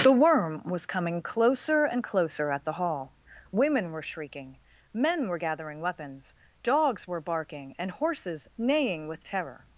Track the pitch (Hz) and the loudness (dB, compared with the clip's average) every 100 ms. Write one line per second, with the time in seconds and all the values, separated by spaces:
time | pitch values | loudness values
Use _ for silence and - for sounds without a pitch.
0 | 262 254 320 294 170 156 - 180 - 185 | 8 8 8 6 2 -4 -4 -4 -2 -2
1 | 170 170 - 226 233 262 - 311 302 247 | -2 -2 -4 2 4 4 2 2 2 0
2 | - 202 165 - 147 139 - 156 175 147 | 0 0 0 0 -2 -2 -4 -2 -2 -2
3 | 135 _ - - - 190 294 269 175 160 | -8 _ -20 -20 -4 2 4 2 0 -6
4 | - - 147 143 131 131 _ _ _ 214 | -8 -10 -10 -12 -14 -18 _ _ _ 0
5 | 294 349 220 170 165 156 156 151 170 175 | 0 2 0 -2 -2 -4 -6 -4 -6 -4
6 | 147 135 - - _ _ 233 285 302 214 | -12 -12 -16 -20 _ _ 2 4 4 0
7 | - 170 156 165 151 147 135 - 185 - | -6 -6 -2 -4 -4 -10 -12 -6 -8 -2
8 | 320 311 185 160 - - 233 302 254 160 | -2 0 -4 -6 -8 -2 0 2 0 -2
9 | 156 160 - 196 151 117 - | -6 -10 -4 -4 -4 -10 -20